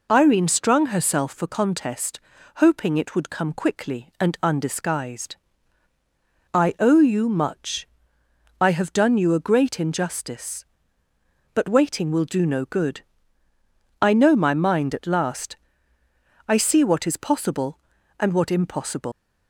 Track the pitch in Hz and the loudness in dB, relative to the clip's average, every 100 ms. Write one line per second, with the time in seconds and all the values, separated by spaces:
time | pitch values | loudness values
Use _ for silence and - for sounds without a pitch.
0 | _ 226 311 208 175 - - 262 294 196 | _ 4 6 4 2 0 2 2 2 -2
1 | - 151 139 - 165 - 202 180 127 - | -2 -2 -4 -6 -8 -2 -2 -2 -8 -8
2 | - - _ _ - - 320 311 185 151 | -10 -12 _ _ -20 2 2 4 -2 -2
3 | - 180 151 - 156 - - - - 123 | -2 -4 -6 -6 -6 -2 -4 -4 -10 -10
4 | 123 _ 180 - 170 147 135 - 175 156 | -10 _ -2 0 -2 -2 -4 -6 -4 -4
5 | 127 120 - - _ _ _ _ _ _ | -6 -12 -16 -16 _ _ _ _ _ _
6 | _ _ _ _ _ 175 170 - 220 311 | _ _ _ _ _ 0 0 2 4 6
7 | 285 208 233 190 143 - - - - _ | 4 2 0 0 -2 -4 -12 -12 -12 _
8 | _ _ _ _ _ _ 185 170 185 202 | _ _ _ _ _ _ 0 2 -2 0
9 | 220 233 175 165 180 233 269 - 160 160 | 2 2 2 0 2 2 2 -2 -4 -4
10 | 180 - - 120 - - _ _ _ _ | -6 -8 -12 -12 -12 -14 _ _ _ _
11 | _ _ _ _ _ - - 240 294 - | _ _ _ _ _ -4 2 2 2 -2
12 | 160 160 160 185 170 135 131 190 151 131 | -2 -2 -2 0 0 -2 -2 -2 -4 -6
13 | _ _ _ _ _ _ _ _ _ _ | _ _ _ _ _ _ _ _ _ _
14 | 208 220 285 277 147 147 190 170 143 147 | 2 4 4 4 2 2 0 0 -2 -4
15 | 170 180 135 - - - _ _ _ _ | -4 -2 -2 -6 -14 -18 _ _ _ _
16 | _ _ _ _ - 220 - 311 254 160 | _ _ _ _ -2 0 2 2 4 2
17 | 175 - - 294 - 143 135 - _ _ | 0 -6 -4 -2 -2 -4 -6 -10 _ _
18 | _ _ 202 180 170 180 180 - - 143 | _ _ 0 0 0 0 -2 -4 -8 -8
19 | 120 - _ _ | -10 -12 _ _